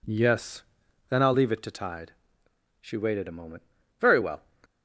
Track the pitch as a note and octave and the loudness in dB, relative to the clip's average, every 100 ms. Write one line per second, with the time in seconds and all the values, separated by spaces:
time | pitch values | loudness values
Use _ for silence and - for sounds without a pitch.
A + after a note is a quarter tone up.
0 | - G#2+ A#2+ A#2 - - _ _ _ _ | -4 2 4 2 -4 -18 _ _ _ _
1 | _ B2+ C3+ B2+ B2+ A2 - - F#2+ E2+ | _ 2 4 4 2 0 -6 -10 -10 -10
2 | E2 _ _ _ _ _ _ _ - A2 | -14 _ _ _ _ _ _ _ -10 -4
3 | A2 G#2 F2+ E2+ E2 E2 _ _ _ _ | -2 -2 -6 -12 -14 -18 _ _ _ _
4 | A#3+ D#3 F2+ D2 _ _ _ _ | 4 4 2 -8 _ _ _ _